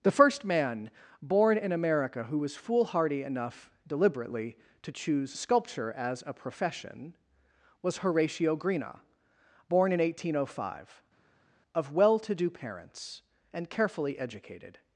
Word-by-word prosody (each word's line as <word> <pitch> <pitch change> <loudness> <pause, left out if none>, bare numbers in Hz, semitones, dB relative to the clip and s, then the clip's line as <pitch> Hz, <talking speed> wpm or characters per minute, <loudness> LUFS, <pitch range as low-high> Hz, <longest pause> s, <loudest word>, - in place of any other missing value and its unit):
The 195 - +6
first 285 +1 +7
man 135 - 0 0.3
born 215 +7 +5
in 200 -3 -3
America 150 -8 0
who 150 +6 -3
was 145 0 -4
foolhardy 170 -12 +1
enough 125 -3 -7
deliberately 120 - 0 0.2
to 160 - -10
choose 140 -3 -2
sculpture 240 - 0
as 125 +2 -5
a - - -8
profession - - -7 0.7
was 180 -1 -2
Horatio 160 -3 +1
Greenough, 175 -1 -3 0.7
born 185 +2 +4
in 175 - +2
eighteen 165 -1 0
oh 140 -1 +1
five, - - -10 0.7
of 160 -4 -2
well 210 +7 +6
to 215 -2 -3
do 175 -1 0
parents, - - -12 0.3
and 170 0 -7
carefully 165 -11 -1
educated. 120 -6 -11
165 Hz, 130 wpm, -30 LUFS, 140-195 Hz, 0.7 s, first